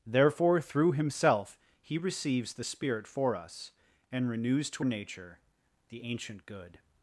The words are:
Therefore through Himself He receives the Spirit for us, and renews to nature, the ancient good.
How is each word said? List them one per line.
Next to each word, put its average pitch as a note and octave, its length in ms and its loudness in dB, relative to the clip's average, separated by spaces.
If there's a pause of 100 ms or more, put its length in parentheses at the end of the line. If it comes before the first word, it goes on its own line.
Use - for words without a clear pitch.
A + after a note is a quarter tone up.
Therefore D3 560 4
through D#3 320 2
Himself C3+ 640 2 (220)
He D3+ 160 -6
receives D3+ 560 -2
the A#2 120 -8
Spirit A#2 420 -4
for C3 300 0
us, - 360 -14 (400)
and B2+ 180 -2
renews B2 420 0
to C#3 140 -4
nature, G2+ 560 -6 (500)
the A#2 140 -14
ancient A2+ 420 -8
good. F2 340 -14 (220)